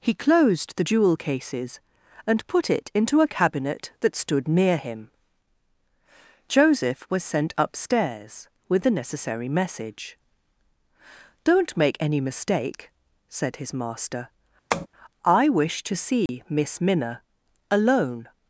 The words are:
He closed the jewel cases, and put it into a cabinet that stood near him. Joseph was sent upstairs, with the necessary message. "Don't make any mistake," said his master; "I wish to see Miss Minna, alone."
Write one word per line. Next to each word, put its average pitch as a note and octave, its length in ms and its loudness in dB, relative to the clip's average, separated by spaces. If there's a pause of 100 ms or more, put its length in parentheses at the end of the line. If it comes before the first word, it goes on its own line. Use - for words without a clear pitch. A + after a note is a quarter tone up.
He A3 140 -2
closed C#4+ 600 2
the F#3 80 -2
jewel F#3+ 360 4
cases, B2+ 640 -6 (440)
and A3 220 0
put - 220 0
it - 260 -2
into A#3 260 4
a D#4+ 60 4
cabinet C#3+ 720 -2
that - 160 0
stood C#3 320 0
near F3 300 4
him. A2+ 360 -10 (1400)
Joseph C4+ 640 2
was F#3 140 0
sent D#3 320 -2
upstairs, C#3+ 880 -2 (220)
with F#3 140 2
the C4 80 2
necessary B2 580 -4
message. C#3 680 -6 (1300)
"Don't F4+ 340 2
make D3+ 220 2
any D3+ 220 0
mistake," C3 720 -4 (360)
said - 300 -6
his - 160 -10
master; A#2+ 560 -8 (960)
"I A3+ 260 4
wish D#3+ 320 -2
to - 120 -6
see E3+ 540 -2
Miss D3 320 -2
Minna, C#3+ 400 0 (500)
alone." G3+ 600 0 (180)